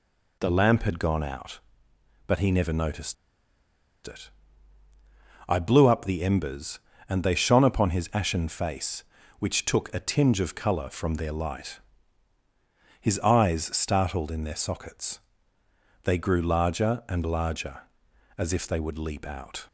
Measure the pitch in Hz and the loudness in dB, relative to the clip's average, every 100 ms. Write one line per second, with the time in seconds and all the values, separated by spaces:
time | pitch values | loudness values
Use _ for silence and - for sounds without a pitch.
0 | _ _ _ _ 92 87 107 117 107 85 | _ _ _ _ 0 4 4 4 0 -2
1 | 82 78 73 64 - - - _ _ _ | 0 0 -4 -8 -12 -18 -20 _ _ _
2 | _ _ - 87 98 92 85 80 80 73 | _ _ -2 0 4 2 2 0 -2 -4
3 | - - _ _ _ _ _ _ _ _ | -10 -12 _ _ _ _ _ _ _ _
4 | - - - _ _ _ - _ _ _ | -18 -18 -20 _ _ _ -20 _ _ _
5 | _ _ - - - 90 85 131 131 117 | _ _ -20 -20 -2 -2 6 8 8 6
6 | 98 87 92 98 73 69 78 - _ _ | 0 0 2 2 0 -8 -12 -14 _ _
7 | - 92 92 87 - 123 135 - 98 90 | -4 -2 0 0 4 6 6 4 0 0
8 | 85 104 92 92 82 - 85 69 - - | -2 -4 -2 -2 -4 -4 -6 -4 -8 -10
9 | - _ - _ 101 - - 117 - 92 | -14 _ -20 _ -4 -2 0 0 0 -8
10 | - - 139 101 87 - 107 90 69 - | -2 2 4 2 -2 -2 -2 -2 -4 -6
11 | 85 78 78 76 80 65 - - _ _ | -4 -2 -4 -4 -6 -8 -14 -18 _ _
12 | _ _ _ _ _ _ _ _ _ _ | _ _ _ _ _ _ _ _ _ _
13 | 117 95 104 117 98 82 - - - 98 | -2 2 4 4 4 0 -4 -4 0 0
14 | 90 92 78 80 78 76 - 90 - - | 0 -2 -4 -6 -6 -6 -6 -8 -10 -12
15 | - - _ _ _ _ _ _ _ _ | -12 -12 _ _ _ _ _ _ _ _
16 | - 90 90 87 85 85 87 82 110 120 | -2 0 2 2 2 2 2 2 -2 -2
17 | - 87 82 82 82 78 - - _ _ | -4 -4 -2 -2 -2 -4 -10 -14 _ _
18 | _ _ _ - 85 87 - 85 78 76 | _ _ _ -6 -2 -2 -2 -2 -2 -4
19 | 78 73 71 69 67 - - | -8 -8 -10 -12 -12 -14 -14